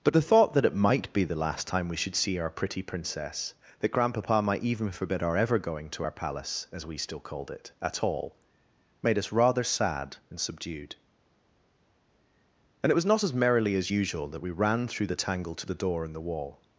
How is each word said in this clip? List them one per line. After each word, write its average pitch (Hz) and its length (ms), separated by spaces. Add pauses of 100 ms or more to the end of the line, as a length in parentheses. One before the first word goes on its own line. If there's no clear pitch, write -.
But - 100
the 160 80
thought 220 320
that 135 120
it - 80
might 101 400
be 98 100
the 82 120
last 78 320
time 90 200
we 85 100
should 92 180
see 92 240
our 82 100
pretty 95 320
princess 80 720 (260)
that - 120
grandpapa 117 500
might 101 220
even 110 280
forbid 90 320
our 85 140
ever 113 220
going 78 300
to - 140
our 78 100
palace, - 600
as 82 140
we 80 120
still 76 220
called 71 300
it, - 320
at - 220
all, 80 360 (640)
made 110 160
us 98 140
rather 120 320
sad 73 540 (120)
and 87 100
subdued, 80 580 (1800)
and 151 100
it 151 40
was 170 140
not 214 160
as 165 100
merrily 123 420
as 92 160
usual 92 380
that 73 140
we 90 100
ran 107 380
through 104 180
the 90 80
tangle 90 400
to - 120
the 92 80
door 85 300
in 80 80
the 80 80
wall. 80 440 (140)